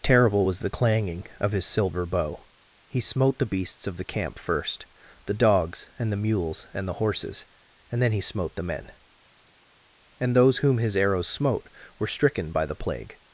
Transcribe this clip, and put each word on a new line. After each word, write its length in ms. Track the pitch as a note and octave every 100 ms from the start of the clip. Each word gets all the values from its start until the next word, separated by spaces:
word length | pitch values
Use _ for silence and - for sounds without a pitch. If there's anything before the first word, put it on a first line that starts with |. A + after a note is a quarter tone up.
Terrible 440 | - B2+ A#2+ G2+ F#2+
was 140 | F#2
the 100 | -
clanging 560 | - A#2+ A2 G2+ E2+ - -
of 100 | G2+
his 140 | G2+ -
silver 400 | - F#2+ F2 F2
bow. 400 | F2+ D2+ - - - _ _ _
He 140 | B2+
smote 360 | - C3 C3+ -
the 80 | A#2+
beasts 400 | F#2+ F#2 - -
of 120 | F2
the 80 | -
camp 340 | A2 F2 -
first, 460 | - D#2+ - - - - - - -
the 80 |
dogs 560 | G#2+ A2+ G2 E2 - - -
and 100 | A2+
the 120 | G2+
mules 460 | G#2+ G#2+ E2 D#2+ -
and 140 | G2 F#2+
the 120 | F2
horses, 460 | A2 - G2 F#2 - - _ _ -
and 100 | A#2+
then 120 | B2
he 80 | G#2+
smote 340 | - G#2+ E2+ -
the 80 |
men, 300 | F2 D2+ - - _ _ _ _ _ _ _ _ _ _ _ _
and 160 | B2+
those 220 | B2 C3 B2+
whom 220 | C#3+ B2
his 180 | A2+ G2
arrows 300 | G2 F#2+ F2
smote 420 | - C#3+ A2 - - - -
were 80 | G#2+
stricken 440 | - C#3 - D#2+
by 140 | E2
the 100 | D2+
plague. 440 | C2+ - C2 - - -